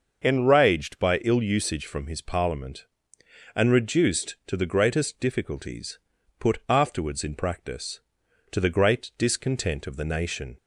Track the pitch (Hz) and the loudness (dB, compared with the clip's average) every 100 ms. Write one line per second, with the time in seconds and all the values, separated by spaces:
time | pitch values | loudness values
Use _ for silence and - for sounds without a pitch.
0 | _ _ 131 131 123 147 127 80 - - | _ _ 0 2 6 8 6 4 -4 -2
1 | 92 90 113 120 107 104 - 76 - 73 | 0 2 2 2 2 0 0 -6 -6 -8
2 | 71 78 - 90 87 76 67 73 _ _ | -8 -10 -4 -2 0 -2 -8 -14 _ _
3 | _ _ _ - - - 117 123 110 165 | _ _ _ -20 -10 0 4 4 4 2
4 | 147 82 - - - 92 90 98 110 156 | 2 0 -8 -16 -8 -4 0 2 2 2
5 | 143 - 127 117 - 69 69 58 - - | -4 -4 -2 -2 -6 -10 -10 -12 -14 -16
6 | _ _ _ _ 117 - - 131 147 - | _ _ _ _ 0 0 2 2 2 -2
7 | 76 71 76 71 90 85 69 62 - - | -6 -6 -8 -4 -4 -4 -10 -10 -12 -14
8 | _ _ _ _ _ - 92 90 98 123 | _ _ _ _ _ -2 0 4 4 2
9 | - - 120 - 131 131 92 71 - 67 | -4 -2 -2 0 -4 -2 -2 -4 -6 -6
10 | 78 80 85 - 69 60 | -4 -2 -4 -6 -10 -12